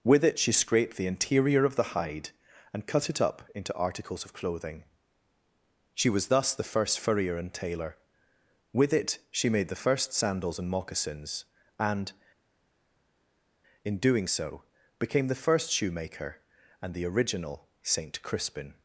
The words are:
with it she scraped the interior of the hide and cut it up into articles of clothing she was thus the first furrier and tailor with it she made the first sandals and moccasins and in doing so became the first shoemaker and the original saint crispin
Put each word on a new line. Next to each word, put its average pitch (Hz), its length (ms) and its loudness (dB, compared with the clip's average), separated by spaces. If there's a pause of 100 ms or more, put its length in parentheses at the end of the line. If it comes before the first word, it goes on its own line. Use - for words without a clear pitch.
with 143 200 8
it 156 160 4
she - 120 2
scraped 113 460 2
the 95 100 -2
interior 135 560 2
of 139 120 2
the - 180 0
hide - 360 -4 (440)
and 107 140 -6
cut - 220 0
it 151 120 -2
up 87 220 0 (100)
into 98 220 -6
articles - 500 -4
of - 80 -20
clothing 82 520 -6 (1080)
she - 160 2
was 101 200 2
thus 135 260 4
the 107 80 -6
first - 360 0
furrier 98 380 0
and 90 160 -6
tailor 82 440 -6 (760)
with 143 200 4
it - 260 0 (100)
she - 200 0
made 104 180 2
the 92 140 -6
first 135 320 2
sandals 92 440 0
and 90 120 -4
moccasins 85 760 -4 (340)
and 104 340 -2 (1700)
in 104 140 -2
doing 117 280 4
so 76 360 -4 (360)
became 131 280 2
the 131 80 0
first 160 360 2
shoemaker 82 680 -4 (400)
and 90 140 -8
the 87 100 -4
original 87 640 -2 (140)
saint - 400 -4
crispin 73 600 -6